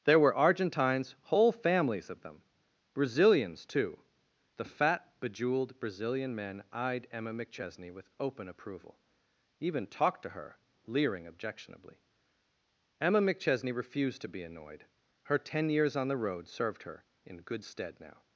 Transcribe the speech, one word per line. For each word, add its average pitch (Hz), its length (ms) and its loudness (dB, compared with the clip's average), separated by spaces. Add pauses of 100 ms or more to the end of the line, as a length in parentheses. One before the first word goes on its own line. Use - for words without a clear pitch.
There 156 140 8
were 143 140 8
Argentines 139 880 2
whole 220 280 6
families 165 580 0
of 90 120 -12
them 76 200 -14 (520)
Brazilians, 135 720 4
too. 113 340 -2 (580)
The 113 80 -6
fat, - 560 -2
bejeweled 127 580 -4
Brazilian 120 560 -4
men 101 280 -8 (100)
eyed 123 380 -4
Emma 113 220 -8
McChesney 90 600 -10
with 95 160 -16 (100)
open 123 300 -6
approval, - 480 -14 (640)
even 151 260 -4
talked - 360 0
to 95 80 -10
her, 87 260 -14 (300)
leering 110 400 -2
objectionably. - 720 -14 (1000)
Emma 190 200 4
McChesney 131 540 0
refused 131 480 -2
to - 60 -10
be 90 140 -10
annoyed. 78 420 -14 (380)
Her 143 160 2
ten 156 300 -2
years 151 260 2
on 131 140 0
the 139 80 0
road 92 320 -2
served 113 340 -4
her 82 220 -14 (200)
in 87 180 -16
good 110 220 -8
stead - 360 -10
now. 76 200 -20 (160)